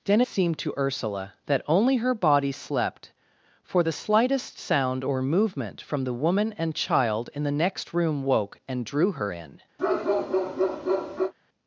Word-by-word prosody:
Then 205 +3 +4
seemed 175 -9 0
to - - -3
Ursula 110 -8 -3
that 140 -3 +2
only 220 - +4
her 250 +2 +1
body 145 -8 +3
slept, 135 - -3 0.5
for 180 -2 +2
the 165 -1 +1
slightest 235 - +1
sound 130 -2 0
or 130 -1 0
movement 135 - 0
from 140 -3 -3
the 125 - -2
woman 185 - +1
and 165 -5 -2
child 115 -5 +1
in 145 0 -4
the 145 - 0
next 170 +6 -1
room 160 -5 +1
woke 115 -7 0
and 125 -2 -3
drew 155 - +2
her 105 - -3
in. 85 -5 -13
145 Hz, 150 wpm, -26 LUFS, 130-185 Hz, 0.5 s, Then